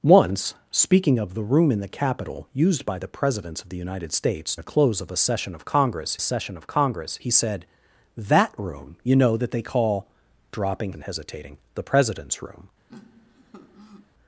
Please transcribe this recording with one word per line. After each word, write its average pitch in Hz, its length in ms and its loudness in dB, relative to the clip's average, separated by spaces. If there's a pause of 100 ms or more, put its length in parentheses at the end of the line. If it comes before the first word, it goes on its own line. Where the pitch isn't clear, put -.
Once, 139 520 6 (160)
speaking 165 480 4
of 92 160 -6
the 110 80 -2
room 143 280 4
in 107 80 2
the 98 80 -4
Capitol 90 680 -4
used 160 280 2
by 95 140 -4
the 92 100 -8
Presidents 98 540 -4
of 87 80 -20
the 90 80 -8
United 90 340 -6
States - 440 -2
the - 80 -12
close 131 380 2
of 82 100 -10
a 87 60 -6
session - 360 -2
of - 120 -14
Congress 107 540 0
session 110 360 -4
of 82 120 -16
Congress, 123 540 -2
he 127 100 -4
said, 107 340 0 (520)
'That 135 400 2
room, 73 480 -10
you 127 100 4
know, 123 220 6
that 117 160 -4
they 117 100 -4
call' 110 460 -2 (420)
dropping 98 440 -4
and 87 120 -14
hesitating 73 560 -12 (180)
'the - 80 -6
President's - 580 0
room.' - 280 -18 (1600)